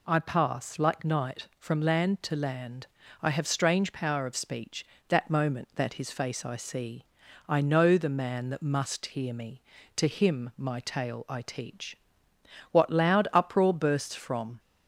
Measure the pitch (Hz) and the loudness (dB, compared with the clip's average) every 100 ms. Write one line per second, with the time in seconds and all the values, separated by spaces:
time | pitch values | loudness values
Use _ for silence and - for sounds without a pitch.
0 | - 165 - 170 139 123 - - 151 - | 2 0 2 2 2 0 -8 2 2 2
1 | 156 156 131 - - _ - 156 156 165 | 0 0 -2 -8 -16 _ -4 0 2 2
2 | 180 196 - 156 143 131 123 123 - _ | 2 0 -4 -4 -4 -6 -10 -12 -16 _
3 | - - 156 147 151 - 170 180 196 - | -20 -4 -2 0 -2 2 4 4 0 -2
4 | 156 147 131 - - 117 113 - - _ | -2 -2 -4 -6 -8 -8 -8 -14 -16 _
5 | _ 170 - 156 151 127 - - 131 - | _ 0 2 0 2 -2 -6 -4 -4 -4
6 | 131 - 131 120 127 120 - 135 117 120 | -10 -4 -4 -4 -8 -8 -8 -8 -8 -12
7 | - _ - - - 147 143 160 170 180 | -18 _ -20 -20 -2 0 4 6 6 6
8 | 156 135 127 123 123 135 147 139 131 - | 4 -2 -2 -4 -4 -4 -2 0 -2 -6
9 | - 143 127 117 113 127 _ - - - | -8 -6 -6 -6 -10 -14 _ -20 -10 -2
10 | 156 - 202 131 120 - 135 123 - 139 | -2 2 2 2 -6 -6 -6 -4 -4 -4
11 | 123 117 - 131 - - 123 196 - - | -4 -8 -8 -8 -8 -10 -12 -12 -16 -16
12 | _ _ _ _ _ - - 170 - 160 | _ _ _ _ _ -20 4 4 4 2
13 | 165 196 208 175 175 - 190 170 151 143 | 4 4 4 2 4 2 4 4 2 0
14 | - - - 123 113 120 _ _ | -2 -12 -6 -6 -6 -12 _ _